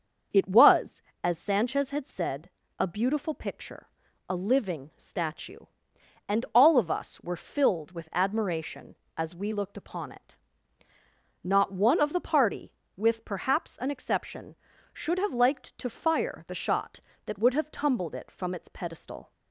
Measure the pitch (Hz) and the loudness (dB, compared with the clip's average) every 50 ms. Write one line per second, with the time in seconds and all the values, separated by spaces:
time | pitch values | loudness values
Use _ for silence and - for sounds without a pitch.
0 | _ _ _ _ _ _ - 196 - - 185 220 277 254 165 131 82 - - - | _ _ _ _ _ _ 2 2 2 6 8 8 10 10 8 6 0 -6 -10 -10
1 | _ _ _ _ - 175 170 - - - 196 202 233 247 - 277 277 - 277 285 | _ _ _ _ -2 -2 -2 -2 -2 0 0 0 0 0 0 -2 -2 -2 -4 -8
2 | 254 - - - 170 147 135 147 160 - _ _ _ _ _ _ 190 180 - 202 | -8 -8 -6 -4 -4 -4 -4 -6 -10 -16 _ _ _ _ _ _ -4 -2 0 0
3 | 233 262 294 294 - 320 294 _ - 214 - - - - - - - _ _ _ | 0 0 0 0 -2 -6 -6 _ -6 -8 -8 -8 -14 -14 -14 -14 -16 _ _ _
4 | _ _ _ _ _ - 190 180 185 208 254 277 214 190 170 143 135 156 _ _ | _ _ _ _ _ -4 -4 -2 2 2 2 2 2 -2 -6 -6 -8 -14 _ _
5 | - - - - 170 156 151 - - - - - - _ _ _ _ _ _ _ | -16 -10 -6 -4 -4 -4 -4 -8 -14 -14 -14 -16 -18 _ _ _ _ _ _ _
6 | _ _ _ _ _ - 208 226 214 - _ 240 269 320 320 262 180 151 151 - | _ _ _ _ _ -2 -2 -2 -2 2 _ 6 8 8 6 6 2 2 -2 -4
7 | - - - - - 170 175 - - - - 285 285 233 185 165 151 - 180 170 | -4 -8 -12 -10 -6 -6 -6 -6 -8 -8 0 2 2 2 2 0 -6 -8 -10 -10
8 | 160 - - 175 190 196 202 220 214 190 170 160 156 - - 139 - 92 - _ | -10 -4 0 0 0 0 0 -2 0 0 -2 -2 -4 -6 -12 -12 -14 -16 -20 _
9 | _ _ _ - 165 160 170 170 202 208 220 202 202 - _ 185 _ - - 175 | _ _ _ -4 -4 -4 -4 -4 -4 -2 -2 -2 -4 -4 _ -14 _ -8 -8 -8
10 | 156 127 110 - _ - - _ _ _ _ _ _ _ _ _ _ _ _ _ | -8 -8 -10 -16 _ -20 -20 _ _ _ _ _ _ _ _ _ _ _ _ _
11 | _ _ _ _ _ _ _ _ - 180 190 196 196 - 196 180 196 233 311 392 | _ _ _ _ _ _ _ _ -4 2 2 2 2 2 0 2 4 4 4 4
12 | 294 285 302 359 - - - 294 247 202 160 123 98 - _ _ _ _ _ - | 2 0 0 -4 -2 2 4 4 4 4 0 -4 -10 -14 _ _ _ _ _ 0
13 | 208 226 226 - _ - 208 180 - - 269 339 _ - - - 247 277 285 - | 0 0 0 0 _ -8 -8 -4 0 0 0 0 _ -8 -10 -6 -4 -6 -4 -6
14 | - - 214 180 - - - 131 98 90 - _ _ _ _ _ _ _ _ - | -2 -2 -2 -2 -2 -6 -12 -12 -12 -14 -18 _ _ _ _ _ _ _ _ -6
15 | - - 349 349 381 392 277 240 240 262 302 - - - _ - - 240 - - | -2 -2 0 0 0 -2 2 2 2 2 2 -2 -12 -18 _ -8 -8 -8 -8 -2
16 | - 320 320 277 196 - - - 170 - 180 - - - 185 135 - - - - | -2 0 0 0 -2 -4 -6 -10 -10 -10 -8 -6 -2 0 0 -2 -2 -8 -18 -20
17 | _ _ _ _ _ - 214 - 214 254 240 294 311 - - - - 294 254 202 | _ _ _ _ _ -10 -4 2 2 4 4 2 -2 -2 -6 -2 0 0 0 0
18 | 180 156 - 127 - - - - 185 180 185 175 - - _ - 185 165 165 - | -2 -4 -6 -8 -10 -10 -10 -6 -4 -4 -4 -6 -10 -14 _ -6 -6 -6 -6 -8
19 | - - - 62 - _ _ _ _ _ | -10 -10 -12 -12 -12 _ _ _ _ _